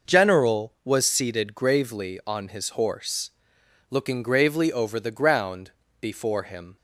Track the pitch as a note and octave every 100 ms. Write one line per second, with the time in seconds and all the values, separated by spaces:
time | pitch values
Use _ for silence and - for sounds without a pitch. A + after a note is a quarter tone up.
0 | - F3+ G3+ F3 A#2+ A2 A2 _ C3 C3+
1 | B2+ - B2 A2+ G#2 G#2 B2+ C#3+ B2 G#2+
2 | F#2 F#2 - G#2 G2 G2+ - - A2 -
3 | - - - _ _ _ _ _ _ C3
4 | C3 B2+ A#2 C3 D3 D3+ E3 B2+ A2 A2+
5 | A2+ A2 D3+ C#3 F#2+ F#2 F#2 _ _ _
6 | A2+ - A#2 G#2 F#2+ F2+ F2 G2